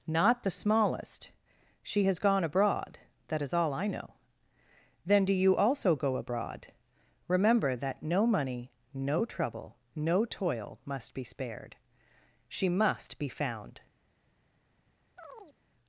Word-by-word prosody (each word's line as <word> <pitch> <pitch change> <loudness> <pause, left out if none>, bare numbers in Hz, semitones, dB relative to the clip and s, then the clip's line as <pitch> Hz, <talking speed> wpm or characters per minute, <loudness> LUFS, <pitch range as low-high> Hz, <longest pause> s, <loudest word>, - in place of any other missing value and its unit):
"Not 205 +10 +4
the 195 - 0
smallest; 215 +4 +1 0.5
she 205 -1 +1
has 190 -2 +2
gone 195 -3 +3
abroad 195 +6 +1 0.3
that 155 -1 -2
is 140 - -4
all 170 -4 +1
I 185 +9 -2
know." 205 - -5 0.9
"Then 200 +1 +5
do 195 - +3
you 190 0 +4
also 210 - +4
go 135 -3 -1
abroad. 120 -2 -5 0.6
Remember 185 - +3
that 135 +2 -5
no 180 +8 +2
money, 130 - -1 0.2
no 140 +10 0
trouble, - - -6 0.2
no 165 +7 +2
toil 170 - -4
must 135 -4 -5
be 130 - -6
spared 120 -2 -8 0.7
she 190 - 0
must 200 +5 +1
be - - -3
found. - - -6
175 Hz, 125 wpm, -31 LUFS, 140-205 Hz, 0.9 s, Then